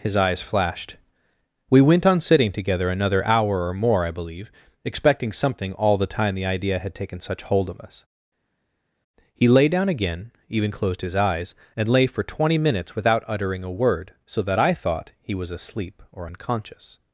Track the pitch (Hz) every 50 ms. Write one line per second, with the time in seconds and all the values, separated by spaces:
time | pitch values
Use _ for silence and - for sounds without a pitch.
0 | - 107 98 101 95 92 90 - - - - 101 92 85 - - - - - _
1 | _ _ _ _ _ _ _ _ _ _ _ _ _ _ 131 135 139 147 170 175
2 | - 190 185 175 - - 165 147 120 104 90 110 95 101 92 90 92 90 90 95
3 | 101 98 98 95 - - 113 113 110 104 98 92 87 87 92 98 110 120 110 92
4 | 87 85 82 87 85 82 82 87 107 - _ - _ _ _ _ _ 113 - -
5 | - 151 139 - 131 110 104 - - 139 123 - 98 92 92 - 107 107 104 95
6 | 98 - - - 110 101 95 95 92 95 95 92 92 98 95 90 87 98 - -
7 | 98 - - 90 - - 95 - - - 101 98 95 92 92 - - - - -
8 | _ _ _ _ _ _ _ _ _ _ _ _ _ _ _ _ _ _ _ _
9 | _ _ _ _ _ _ _ _ 120 120 123 131 143 156 170 180 196 196 175 117
10 | 98 87 82 85 101 117 _ _ _ _ 110 110 104 107 98 - 110 95 90 -
11 | - 90 85 98 101 98 85 82 90 - - _ - _ _ 117 110 110 123 131
12 | 131 127 - - 101 - - - 151 156 165 156 156 156 120 90 90 - - 110
13 | 101 113 113 113 - - 107 98 101 95 95 92 92 92 92 95 127 123 95 82
14 | 82 - _ _ _ - - 110 95 98 95 101 123 170 180 - - 92 82 71
15 | - - _ _ _ - 104 92 90 85 87 82 - - - 107 95 82 _ _
16 | - _ _ 95 87 82 87 - - - 120 110 - - - _ - - - _
17 | _ _